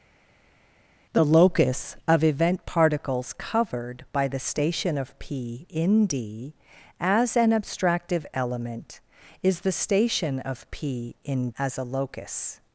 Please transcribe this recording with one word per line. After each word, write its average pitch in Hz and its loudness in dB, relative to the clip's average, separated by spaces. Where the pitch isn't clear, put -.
The 160 4
locus 156 4
of 160 4
event 160 0
particles 147 0
covered 123 -4
by 139 0
the 131 -4
station 151 -2
of - -8
P 123 -8
in 190 4
d 120 -6
as 214 0
an 233 4
abstractive 175 0
element 120 -4
is 185 2
the 190 0
station 190 0
of - -8
P 123 -6
in 127 0
as 139 -2
a 131 -4
locus. - -8